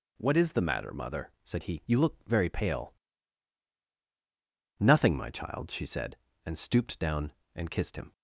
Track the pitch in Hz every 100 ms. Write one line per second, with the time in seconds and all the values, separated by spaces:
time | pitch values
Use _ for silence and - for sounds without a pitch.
0 | _ _ 123 151 170 - 82 55 53 69
1 | 64 71 - _ - 85 - 82 - 120
2 | 160 - - 110 85 - 101 67 60 _
3 | _ _ _ _ _ _ _ _ _ _
4 | _ _ _ _ _ _ _ _ 104 151
5 | 110 73 - - - - 76 - 73 -
6 | 55 - _ _ - 80 - 120 117 -
7 | 80 76 73 _ _ - 85 - - -
8 | - _